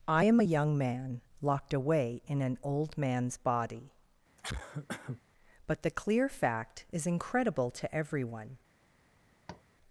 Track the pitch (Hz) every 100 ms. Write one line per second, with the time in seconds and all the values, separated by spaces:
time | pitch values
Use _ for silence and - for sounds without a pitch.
0 | - 156 202 233 202 151 151 143 131 123
1 | 131 123 _ - 143 139 - 143 131 160
2 | 120 120 - 139 131 127 143 143 151 151
3 | 135 123 123 - 139 120 117 113 135 _
4 | _ _ _ _ - - - 147 143 -
5 | - 120 _ _ - - - 160 165 -
6 | - 226 269 - 131 113 113 - - 175
7 | 160 170 - 254 240 147 123 - - 156
8 | 147 147 120 113 110 131 _ _ _ _
9 | _ _ _ _ - - _ _ -